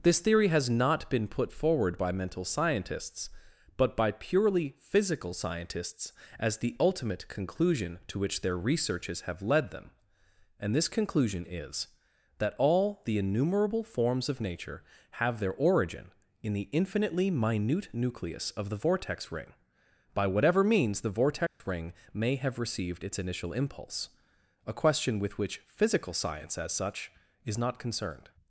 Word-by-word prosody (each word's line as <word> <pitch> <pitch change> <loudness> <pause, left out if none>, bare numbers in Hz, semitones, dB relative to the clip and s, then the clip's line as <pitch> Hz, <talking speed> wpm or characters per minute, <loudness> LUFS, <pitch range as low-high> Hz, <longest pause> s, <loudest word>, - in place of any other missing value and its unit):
This 175 -1 +7
theory 220 +2 +6
has 155 -8 +4
not 125 +7 +3
been 120 -5 +1
put - - -2
forward 155 - +2
by 90 -2 0
mental 90 0 -5
scientists 95 - -1 0.5
but 130 -3 +3
by 110 -1 +3
purely 180 - +2
physical 165 - +1
scientists 85 0 -5 0.2
as 110 -1 0
the 120 +1 -2
ultimate 125 - +1
conclusion 95 - -1
to 100 - -7
which 100 0 -1
their 90 -1 0
researches 125 - 0
have - - -7
led - - +3
them, - - -13 0.7
and 105 +3 -1
this 160 +2 +5
conclusion 135 - +1
is 90 -2 -5 0.5
that - - 0
all 195 +7 +4
the 110 -2 +1
innumerable 175 - +2
forms 125 - 0
of 130 -4 -3
Nature 90 -6 -6 0.3
have 120 -1 0
their 95 -3 -1
origin 135 - +2 0.3
in 105 -2 -2
the 100 -1 -4
infinitely 190 +2 +2
minute 115 - +1
nucleus 90 -11 -3
of 100 +5 -6
the 105 - -3
vortex 170 - -1
ring, - - -8 0.6
by 100 -1 +2
whatever 105 - +5
means 195 - +4
the 115 - -1
vortex 140 - 0
ring 85 -3 -5 0.2
may 115 +5 +1
have 130 -3 -3
received 95 -8 -3
its 95 +3 -4
initial 90 -2 -4
impulse, 135 +3 -4 0.6
a - - -4
question 155 -7 +3
with 100 0 -4
which 100 -2 -2
physical - - +1
science, - - -3
as - - -5
such, - - -3 0.3
is 110 -1 -3
not 125 +1 -1
concerned. 120 -4 -5
120 Hz, 150 wpm, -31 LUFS, 100-160 Hz, 0.7 s, This